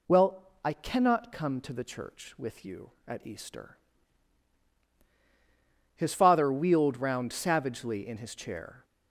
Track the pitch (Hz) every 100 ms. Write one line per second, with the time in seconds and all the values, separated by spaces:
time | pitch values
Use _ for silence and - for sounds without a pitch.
0 | - 180 190 - - _ 151 151 - 254
1 | 247 233 - - 151 131 - 123 120 -
2 | - - - - 113 - 92 90 - _
3 | - 120 - 101 - - - - _ _
4 | _ _ _ _ _ _ _ _ _ _
5 | _ _ _ _ _ _ _ _ _ _
6 | 160 - 185 165 143 135 175 165 147 127
7 | 135 127 123 - 185 160 135 120 120 104
8 | 101 110 113 - 123 85 - - _ _
9 | _